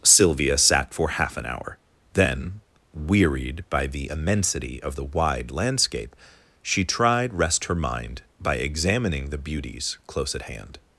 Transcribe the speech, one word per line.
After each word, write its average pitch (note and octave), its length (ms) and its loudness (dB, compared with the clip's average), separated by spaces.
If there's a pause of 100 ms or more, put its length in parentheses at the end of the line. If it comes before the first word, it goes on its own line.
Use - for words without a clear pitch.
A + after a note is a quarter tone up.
Sylvia C#2+ 540 6
sat - 360 4
for D#2+ 160 0
half - 280 -2
an - 80 -8
hour, - 320 -8 (360)
then F#2 480 2 (320)
wearied D2+ 760 2
by C#2 180 -2
the C#2 220 -6
immensity D#2 760 -2
of C2+ 120 -6
the C#2 80 -6
wide C#2 480 -2
landscape F2 640 -2 (460)
she - 220 -2
tried A#2+ 500 2
rest E2 320 0
her F2 100 -2
mind A#1+ 480 -4 (160)
by D#2 160 -2
examining D2+ 760 0
the D2 80 -6
beauties D2 600 -8 (100)
close C2+ 280 -4
at B1+ 80 -8
hand. G#1+ 360 -14 (180)